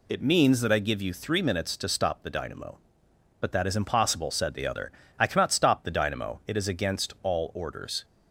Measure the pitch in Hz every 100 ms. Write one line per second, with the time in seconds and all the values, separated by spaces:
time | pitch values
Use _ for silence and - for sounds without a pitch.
0 | _ 104 123 180 135 127 117 107 101 104
1 | 95 87 - 175 160 87 - - 98 -
2 | 90 - 80 71 60 - - - _ _
3 | _ _ _ _ - 95 92 104 101 120
4 | 104 - 76 - 80 67 67 64 50 -
5 | - - 113 185 190 - 127 110 - 85
6 | 76 65 53 - - 104 98 87 98 95
7 | - - 95 85 82 87 82 - 50 -
8 | - _ _